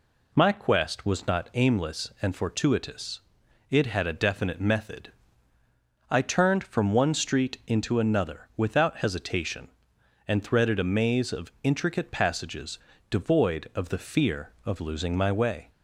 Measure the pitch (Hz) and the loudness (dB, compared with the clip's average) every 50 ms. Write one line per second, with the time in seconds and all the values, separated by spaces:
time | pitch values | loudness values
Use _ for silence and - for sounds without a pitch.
0 | _ _ _ _ _ _ _ 143 165 196 202 - - - 110 87 78 - - - | _ _ _ _ _ _ _ 4 4 4 2 0 2 2 2 2 2 -2 -6 -4
1 | - 104 95 90 - - 90 87 - - - 120 127 131 123 98 82 78 78 - | -2 -2 -2 0 0 -2 -2 -2 -4 -4 -2 2 2 2 2 2 -2 -4 -6 -10
2 | - - - _ - 98 90 - 98 87 - - - 147 123 95 - - - - | -12 -12 -8 _ -4 -4 -2 -2 -4 -4 -2 -2 0 2 2 0 -2 -8 -14 -14
3 | - - - - _ _ _ _ _ _ _ _ _ _ 135 143 151 120 110 104 | -12 -14 -14 -16 _ _ _ _ _ _ _ _ _ _ 0 0 0 2 -2 -2
4 | 87 85 80 - - 101 98 - 107 90 80 82 98 104 110 104 - - - - | -2 -2 -2 0 0 0 0 0 -4 -4 -2 -2 0 0 0 0 -2 -10 -14 -14
5 | - - _ _ _ _ _ _ _ _ _ _ _ _ _ _ _ _ _ _ | -16 -20 _ _ _ _ _ _ _ _ _ _ _ _ _ _ _ _ _ _
6 | _ _ - 127 131 - - - 180 185 190 190 - - - 117 104 101 101 117 | _ _ 0 0 0 0 2 4 4 4 4 2 -2 -2 0 2 2 4 4 4
7 | 135 156 156 - - - - 131 131 127 - - - - 117 110 107 - 120 117 | 4 2 0 -2 -2 0 2 0 0 0 -4 -10 -4 0 0 0 0 2 0 2
8 | 110 110 107 101 90 76 76 - - _ _ - 110 104 - 143 156 165 - - | 2 2 2 2 0 -2 -6 -16 -18 _ _ -2 -2 2 2 2 2 2 0 -2
9 | - 110 90 85 - - - 92 78 - - 58 - - _ _ _ _ _ _ | -4 -2 -2 -4 -6 -4 -4 -4 -4 -4 -8 -10 -14 -18 _ _ _ _ _ _
10 | _ _ _ _ _ - 107 101 98 - 127 117 117 113 110 95 90 90 95 107 | _ _ _ _ _ -2 -2 -2 0 2 2 2 4 4 2 0 0 0 2 2
11 | 113 117 120 127 120 - - - 87 - _ _ - 135 147 - - 175 - 185 | 2 2 2 0 0 -2 -6 -8 -8 -12 _ _ 0 0 0 0 -2 -4 -4 -4
12 | 165 - - - 104 87 85 - - 82 - 76 67 - - - _ _ - _ | -8 -6 -2 0 0 0 0 -4 -10 -10 -10 -12 -10 -12 -14 -16 _ _ -20 _
13 | _ _ - 101 - - 165 160 123 92 82 80 - - _ 104 92 - - 90 | _ _ -2 -2 2 2 4 4 4 2 0 -4 -8 -8 _ -8 -4 -4 -6 -8
14 | - - - 165 151 107 76 71 73 - _ _ _ 117 98 - 85 78 78 76 | -8 -2 0 0 0 0 -2 -4 -10 -16 _ _ _ -6 -6 -4 -4 -6 -4 -4
15 | 87 87 87 90 95 101 101 101 120 117 90 78 - _ _ _ | -2 -2 0 0 0 0 2 0 0 -2 -2 -6 -12 _ _ _